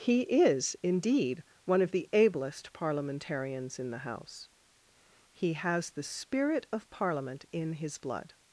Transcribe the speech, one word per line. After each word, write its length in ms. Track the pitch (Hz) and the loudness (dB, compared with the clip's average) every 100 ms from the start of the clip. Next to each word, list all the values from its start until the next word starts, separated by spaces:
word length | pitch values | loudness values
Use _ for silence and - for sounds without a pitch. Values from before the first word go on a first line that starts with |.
He 200 | - 240 | 4 2
is, 540 | - 262 311 135 123 - | 4 6 6 6 0 -2
indeed, 600 | 180 185 208 269 131 127 - _ | 0 2 2 2 2 -2 -10 _
one 140 | - 185 | 2 4
of 120 | 185 | 4
the 180 | 185 - | 0 2
ablest 640 | 214 220 156 135 - - | 4 6 4 -6 -8 -18
Parliamentarians 1040 | - 160 147 143 143 - 143 135 131 131 - | -4 -2 0 -2 -6 -4 -4 -4 -6 -8 -8
in 140 | 127 | -8
the 80 | 117 | -8
House. 500 | 127 110 - - - _ _ _ _ _ _ _ _ | -8 -10 -12 -18 -20 _ _ _ _ _ _ _ _
He 220 | - 180 | -4 -4
has 380 | 156 175 175 170 | -2 -2 -2 -4
the 100 | - | -10
spirit 640 | 143 - - 262 285 311 - | -10 -12 -4 0 0 0 -2
of 180 | 214 - | -8 -8
Parliament 560 | - 185 147 135 135 - | -4 -2 -2 -4 -10 -8
in 220 | 170 160 | -6 -4
his 260 | 160 156 - | -4 -8 -6
blood. 380 | 135 104 - _ _ | -6 -6 -8 _ _